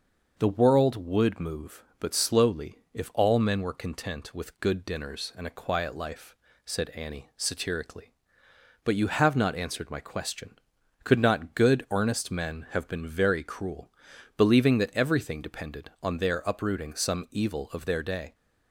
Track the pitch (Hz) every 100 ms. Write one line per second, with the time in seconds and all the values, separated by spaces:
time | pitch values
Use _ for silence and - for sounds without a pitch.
0 | _ _ _ _ 107 98 123 135 135 113
1 | 87 98 113 98 82 78 78 - _ _
2 | 82 - - 113 117 80 73 - _ -
3 | 92 - 104 117 107 98 90 - 90 82
4 | - 76 - 90 - _ 98 92 87 80
5 | 71 76 - - 85 - - 87 82 78
6 | 80 76 - _ _ _ - - 82 -
7 | 78 71 - _ - - - 85 - -
8 | - _ _ _ _ _ _ _ - 101
9 | 104 - 151 135 101 78 85 - 82 71
10 | - 98 - - - _ _ _ _ _
11 | - 120 113 90 82 - 117 131 - 98
12 | 107 117 - 90 82 80 78 92 - 87
13 | 82 80 98 85 - - 95 76 - _
14 | - - - - 104 123 131 123 101 110
15 | 135 156 - 78 - - 78 73 - _
16 | 95 85 92 85 101 - 107 95 76 -
17 | - 90 - 101 107 76 67 85 - 82
18 | 82 92 78 _ _ _ _